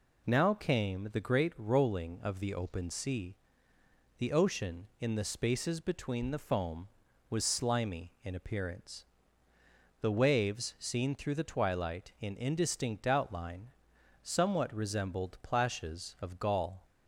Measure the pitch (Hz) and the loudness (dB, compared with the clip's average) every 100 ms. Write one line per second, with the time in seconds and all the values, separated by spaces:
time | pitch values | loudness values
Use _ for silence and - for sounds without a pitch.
0 | _ _ - 123 185 208 - 123 101 92 | _ _ 2 4 4 2 2 2 2 -2
1 | 107 110 95 127 165 - 107 131 131 95 | -2 -4 2 2 2 -2 2 4 4 2
2 | 82 87 104 95 101 92 90 98 87 - | -4 -4 -4 -2 -2 -2 -2 -4 -4 -4
3 | 135 127 90 - _ _ _ _ _ _ | -4 -4 -6 -12 _ _ _ _ _ _
4 | _ _ 123 151 190 - 95 85 98 _ | _ _ 2 4 4 2 -4 -6 -12 _
5 | 120 107 101 - 117 123 - 165 185 175 | -2 0 -2 0 0 2 -2 -2 -4 -4
6 | - 120 123 143 - 113 87 82 95 _ | -4 -2 -2 -4 0 0 0 -4 -10 _
7 | _ _ _ 113 - - 120 120 110 85 | _ _ _ 0 0 2 2 2 0 -4
8 | 90 _ 98 90 - 107 90 90 - - | -10 _ -8 -6 -4 -4 -4 -6 -12 -16
9 | - _ _ _ _ _ _ _ _ _ | -16 _ _ _ _ _ _ _ _ _
10 | 113 104 135 135 101 107 - - - 120 | 0 4 6 6 4 0 -8 -8 -4 0
11 | 131 139 - 147 156 131 101 90 85 87 | 0 -2 -2 -2 -2 0 2 2 -2 -4
12 | - _ 104 98 123 160 170 - 127 107 | -10 _ -8 -4 -2 0 0 0 -2 -2
13 | 123 139 - 90 85 87 113 _ _ _ | 0 0 0 -4 -6 -8 -14 _ _ _
14 | _ _ - - 185 185 123 107 107 104 | _ _ -2 2 4 2 0 0 0 0
15 | 98 92 92 - - 120 123 - 82 85 | 0 -2 -4 -8 0 2 2 0 -6 -8
16 | - - 92 90 107 101 85 92 - _ | -10 -8 -10 -2 0 2 0 -6 -18 _